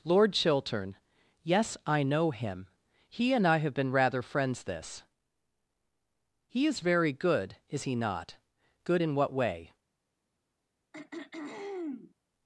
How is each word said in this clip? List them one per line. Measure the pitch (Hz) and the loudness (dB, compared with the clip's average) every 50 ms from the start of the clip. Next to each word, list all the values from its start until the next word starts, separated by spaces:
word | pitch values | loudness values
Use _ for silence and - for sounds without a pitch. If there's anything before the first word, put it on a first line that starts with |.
| _ | _
"Lord | 151 175 196 214 214 175 | 4 6 6 6 6 4
Chiltern; | - - 175 147 139 - - 123 104 95 98 98 _ _ _ _ _ _ _ _ _ _ | 2 2 4 2 2 0 -2 -4 -4 -4 -6 -10 _ _ _ _ _ _ _ _ _ _
yes, | 160 170 202 226 - - - _ | 0 2 2 2 0 -6 -10 _
I | - 151 151 | 0 0 2
know | 143 135 143 156 170 160 | 2 2 2 2 2 0
him. | 127 104 117 104 92 92 95 _ _ _ _ _ _ _ _ | 0 -2 -6 -6 -6 -8 -12 _ _ _ _ _ _ _ _
He | _ - - 233 247 269 | _ -6 -2 0 2 2
and | 247 190 | 4 4
I | 170 160 | 4 4
have | 156 151 151 127 | 4 2 0 0
been | 143 135 131 | 0 -2 2
rather | 127 135 131 127 127 127 120 | 2 4 2 4 2 -2 -6
friends | - - 151 135 131 123 - - | -2 -2 -2 0 0 -2 -4 -6
this." | - 90 80 78 - - - - _ _ _ _ _ _ _ _ _ _ _ _ _ _ _ _ _ _ _ _ _ _ _ _ _ _ _ _ | -8 -8 -8 -8 -12 -16 -16 -18 _ _ _ _ _ _ _ _ _ _ _ _ _ _ _ _ _ _ _ _ _ _ _ _ _ _ _ _
"He | _ - 240 285 | _ -2 0 0
is | 311 254 - | 0 0 0
very | 165 175 175 170 165 156 131 | 0 2 2 4 2 2 0
good; | - - 180 156 117 95 95 - _ _ _ | 0 0 2 2 2 0 -4 -10 _ _ _
is | - 139 - | -8 -6 -4
he | 139 127 | -2 -2
not?" | 117 117 107 95 85 85 - - _ _ _ _ _ _ _ _ _ _ | 0 0 -2 -2 -4 -8 -12 -20 _ _ _ _ _ _ _ _ _ _
"Good, | - 175 180 | 0 0 2
in | 170 160 143 | 2 0 2
what | 139 143 - | 0 0 0
way?" | 131 131 123 107 87 82 82 - _ _ _ _ _ _ _ _ _ _ _ _ _ _ _ _ _ _ _ _ _ _ _ _ - 302 294 _ - 330 - - - 330 294 277 - 415 403 403 392 370 339 302 254 220 175 - _ _ _ _ _ _ _ | 0 0 0 0 -2 -6 -12 -18 _ _ _ _ _ _ _ _ _ _ _ _ _ _ _ _ _ _ _ _ _ _ _ _ -20 -20 -18 _ -14 -14 -14 -12 -12 -12 -12 -10 -10 -10 -8 -8 -6 -6 -6 -6 -8 -8 -12 -20 _ _ _ _ _ _ _